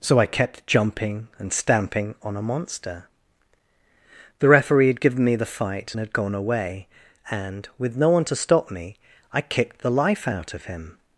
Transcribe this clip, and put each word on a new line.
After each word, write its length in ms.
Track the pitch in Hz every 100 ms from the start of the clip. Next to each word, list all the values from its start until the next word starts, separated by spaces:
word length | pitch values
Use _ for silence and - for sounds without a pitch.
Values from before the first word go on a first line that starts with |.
So 180 | - 131
I 60 |
kept 400 | 104 - 123 -
jumping 600 | - 117 107 - 107 104 110 _
and 160 | 98
stamping 600 | - - 113 98 107 104 -
on 120 | 107
a 60 | 101
monster. 640 | 110 135 175 - - 87 - _ _ _ _ _ _ _ _ _ _ - - _
The 100 | 139
referee 380 | 143 - 143 131
had 120 | 123
given 240 | 139 123
me 120 | 123
the 100 | 117
fight 480 | 113 - 101 98 -
and 80 | 113
had 140 | 110
gone 220 | - 101
away; 520 | 101 101 120 92 95 - _ _ _ -
and, 380 | 107 95 98 - _
with 200 | 123 120
no 120 | 156
one 160 | 175
to 120 | 156 135
stop 340 | - 165 -
me, 280 | 92 85 - _ _ _
I 80 | 135
kicked 400 | - - 117 -
the 100 | 127
life 380 | 127 147 107 -
out 260 | 95 82
of 120 | 85 -
him." 320 | 87 82 - _